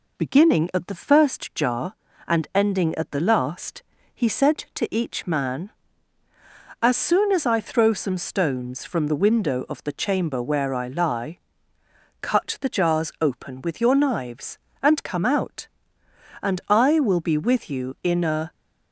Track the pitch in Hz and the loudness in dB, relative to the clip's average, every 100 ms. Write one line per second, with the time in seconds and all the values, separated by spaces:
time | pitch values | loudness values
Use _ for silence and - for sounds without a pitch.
0 | _ _ 156 269 330 175 165 185 170 185 | _ _ 2 6 6 4 2 -2 -4 -12
1 | - 294 294 - - - 135 120 160 _ | 4 4 4 0 -12 -4 -2 -2 -6 _
2 | _ _ - 170 - 196 202 190 165 - | _ _ -2 0 2 0 0 0 0 -2
3 | - 143 180 208 131 170 - - _ _ | -4 -2 2 2 0 -6 -14 -16 _ _
4 | _ _ 226 - 277 311 - - - 226 | _ _ -2 2 0 0 -8 -6 -4 -2
5 | 233 - - 156 131 135 196 _ _ _ | -4 -8 -4 -2 -2 -4 -8 _ _ _
6 | _ _ _ _ - - - - 247 247 | _ _ _ _ -20 -20 -20 -2 0 0
7 | - 359 415 370 240 226 - - 226 208 | 2 2 4 2 0 -2 0 2 2 2
8 | 214 185 - - 165 127 123 127 - 170 | -4 -4 -4 -2 0 -2 -6 -10 -6 -2
9 | 147 151 202 233 170 127 - 131 - - | 0 2 2 2 0 -2 -4 -6 -6 -6
10 | - 190 170 131 123 147 139 131 123 147 | -2 0 0 -2 -2 -2 0 -4 -4 -2
11 | 170 120 123 175 _ _ _ _ _ _ | -2 -2 -6 -12 _ _ _ _ _ _
12 | _ _ - - - - 262 - 170 156 | _ _ -2 -2 -2 -6 -4 0 2 0
13 | 160 _ 151 - - 131 170 165 233 277 | -2 _ -2 -2 -12 -6 -6 0 2 2
14 | 285 180 123 120 - - _ _ 285 311 | 2 -2 -6 -12 -16 -18 _ _ 2 2
15 | - 175 202 277 - - - _ _ _ | -2 -2 0 0 -2 -10 -20 _ _ _
16 | _ _ - - 202 185 - 208 269 320 | _ _ -20 -6 -4 -4 2 4 4 4
17 | 247 180 165 151 190 254 - 131 127 - | 2 0 0 0 2 0 0 -6 -6 -4
18 | 175 175 170 156 160 _ _ _ _ | -2 0 0 -2 -4 _ _ _ _